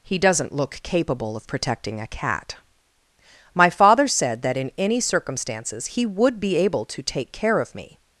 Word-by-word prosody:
"He 190 Hz, -, -3 dB
doesn't 185 Hz, -7 st, +3 dB
look 140 Hz, -1 st, -4 dB
capable 135 Hz, -, -3 dB
of 110 Hz, -, -12 dB
protecting 115 Hz, -6 st, -5 dB
a 110 Hz, -, -9 dB
cat!" -, -, -5 dB, 1.0 s
"My 175 Hz, 0 st, +7 dB
father 205 Hz, +10 st, +7 dB
said 120 Hz, -, +1 dB
that 130 Hz, -1 st, -2 dB
in 130 Hz, -1 st, -4 dB
any 205 Hz, +6 st, 0 dB
circumstances 125 Hz, -, -3 dB
he 245 Hz, -1 st, -2 dB
would 225 Hz, +3 st, +1 dB
be 200 Hz, -2 st, -1 dB
able 200 Hz, +4 st, +1 dB
to -, -, -10 dB
take -, -, -4 dB
care 220 Hz, 0 st, +1 dB
of -, -, -6 dB
me." -, -, -16 dB
170 Hz, 175 wpm, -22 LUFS, 125-200 Hz, 1.0 s, My